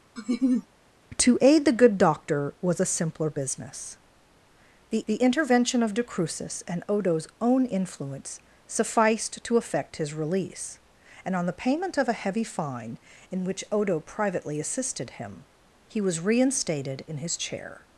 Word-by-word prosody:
To 250 -2 +7
aid 285 +4 +8
the 315 - +6
good 235 -4 +7
doctor 150 -2 +2
was 180 0 0
a 185 - +2
simpler 160 -3 -1
business. 140 -3 -6 0.9
The 220 -1 0
the 215 -1 0
intervention 250 -2 +4
of 220 -3 0
de 240 - 0
Crucis 175 -9 -5
and 175 -2 -6
Odo's 180 -6 0
own 255 +2 +4
influence 175 - -6 0.3
sufficed 225 0 +1
to 235 - +1
effect 230 - -2
his 155 -2 -5
release, 175 +3 -4 0.5
and 180 +1 -2
on 175 0 -1
the 180 - -1
payment 290 - -2
of 265 -3 +2
a 235 - 0
heavy 225 +3 -2
fine 125 - -7 0.3
(in 185 0 -4
which 190 +1 -4
Odo 205 -6 0
privately 170 -6 -4
assisted 255 +12 -3
him) - - -14 0.4
he 220 - -5
was 185 -4 0
reinstated 205 - +1
in 155 -2 -9
his 170 +2 -2
chair. - - -8
195 Hz, 145 wpm, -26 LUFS, 160-240 Hz, 0.9 s, aid